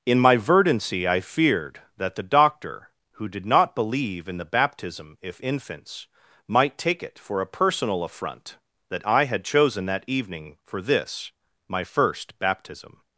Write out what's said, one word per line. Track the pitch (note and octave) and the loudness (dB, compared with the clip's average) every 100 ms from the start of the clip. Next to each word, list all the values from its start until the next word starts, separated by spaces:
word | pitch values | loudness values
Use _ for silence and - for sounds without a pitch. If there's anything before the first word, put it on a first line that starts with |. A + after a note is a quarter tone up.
In | - B2 | 4 6
my | B2+ | 6
verdancy | B2 G#2 F#3 F3+ A#2 - F#2+ F2+ | 6 4 4 4 0 -2 -2 0
I | F#2 | 0
feared | - - D#3 F#2+ D2 - _ - | -2 0 2 0 -4 -16 _ -8
that | F#2+ | -8
the | - | -6
Doctor, | F#2+ C#3+ D3+ - - G#1+ - _ _ | 2 4 4 2 -14 -14 -20 _ _
who | - G#2+ | -12 -10
did | G2 | -8
not | F#2+ D3 F3+ | 2 2 2
believe | - A2 C3 A#2+ F2 E2 | -2 -4 -4 -4 -6 -8
in | F2+ | -10
the | |
baptism | E2 A#2 C#3 - F2+ - D2+ D#2 | -2 0 0 -2 -12 -12 -18 -14
if | F#2 - | -14 -8
infants, | B2+ C#3 - D2+ - - - _ _ _ - | -6 -6 -8 -14 -14 -16 -18 _ _ _ 0
might | A#2 C#3 - | 2 2 0
take | E3 F3 | -4 -4
it | - - | -8 -16
for | - G2 | -4 -4
a | F#2+ | -4
personal | - F#3+ F3+ A#2+ F#2+ | 0 0 0 -2 -2
affront | E2 - E2 B1 - - _ _ _ | -4 -6 -10 -10 -18 -20 _ _ _
that | F2+ | -6
I | G#2 A#2+ | 2 2
had | C#3+ G#2 | 2 -2
chosen | F2+ D3 D3 G2+ F#2+ | 0 2 2 0 -4
that | F#2+ - | -4 -4
evening | C3 G#2 E2+ D2+ D2+ | -6 -4 -10 -12 -20
for | _ G2 | _ -8
this | G2+ B2 - - - _ _ _ _ | 0 0 0 -12 -14 _ _ _ _
my | F#2 | -6
first | F2+ - A#2 - - - | -2 0 0 0 -14 -2
baptism. | F#2+ F#2+ - D2 - - _ | -2 -2 -6 -16 -18 -20 _